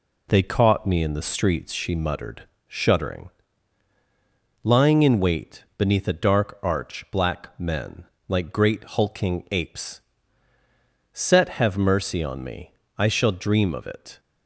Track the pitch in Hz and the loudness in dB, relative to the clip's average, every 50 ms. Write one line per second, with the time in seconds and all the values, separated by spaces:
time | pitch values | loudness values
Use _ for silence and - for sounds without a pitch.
0 | _ _ _ _ _ - 110 98 90 - - - 120 110 107 - - 101 92 85 | _ _ _ _ _ 2 2 2 2 0 0 4 4 4 4 2 0 0 0 0
1 | 80 76 76 73 - - - - - 98 87 78 - - - - - - 87 82 | 0 -2 -4 -6 -6 -8 -6 0 0 0 0 0 -4 -8 -10 -10 -6 -4 -4 -2
2 | 80 78 71 - 58 57 58 - - _ _ _ _ _ - - - 120 98 82 | -2 -4 -4 -6 -8 -12 -12 -16 -20 _ _ _ _ _ -10 -2 2 2 2 2
3 | - 60 50 50 - 92 _ _ _ _ _ _ _ _ _ _ _ _ _ _ | 0 -6 -10 -12 -16 -20 _ _ _ _ _ _ _ _ _ _ _ _ _ _
4 | _ _ _ _ _ _ _ _ _ _ _ _ _ 110 120 127 139 151 151 156 | _ _ _ _ _ _ _ _ _ _ _ _ _ 2 4 4 6 4 4 6
5 | 151 139 120 101 92 90 85 80 - _ - - _ _ _ - 104 95 101 98 | 6 4 4 4 2 2 0 0 -4 _ -20 -20 _ _ _ 0 2 2 2 2
6 | - - 87 80 - 101 98 101 101 - - - - 92 82 71 62 - - - | 0 -2 -6 0 2 2 2 2 0 -2 -8 -6 -4 -2 -2 -2 -4 -8 -14 -18
7 | - _ - 98 90 90 90 - - - _ - 87 82 80 71 55 50 50 85 | -14 _ -2 0 0 0 -2 -4 -12 -20 _ -8 -4 -4 -4 -4 -6 -10 -14 -18
8 | - _ _ _ _ - 92 92 90 92 - 107 104 107 110 101 - - - - | -20 _ _ _ _ -4 -4 -4 -4 -4 0 2 2 2 2 -2 -8 -6 -2 -2
9 | 107 104 - - 107 92 90 87 - _ 101 92 80 - _ - - - - - | -2 -2 -2 -4 -2 -2 -2 -2 -4 _ -4 -4 -4 -6 _ -16 -16 -16 -16 -20
10 | _ _ _ _ _ _ _ _ _ _ _ _ _ _ _ _ _ _ _ _ | _ _ _ _ _ _ _ _ _ _ _ _ _ _ _ _ _ _ _ _
11 | _ _ _ - - - 180 185 170 - - - 127 107 92 98 98 95 95 101 | _ _ _ -10 0 4 4 4 4 2 0 0 0 0 2 0 2 2 2 2
12 | - - - 90 80 69 65 67 64 65 55 - 78 _ _ _ _ _ _ - | 0 -4 -4 -4 -4 -4 -6 -8 -10 -12 -12 -14 -16 _ _ _ _ _ _ -2
13 | 101 110 - - - 113 95 92 - 104 104 107 104 92 73 62 - - - - | 0 0 0 2 0 0 -2 -2 -2 2 2 4 2 2 0 -4 -8 -12 -14 -14
14 | _ - - _ _ _ _ _ _ | _ -20 -20 _ _ _ _ _ _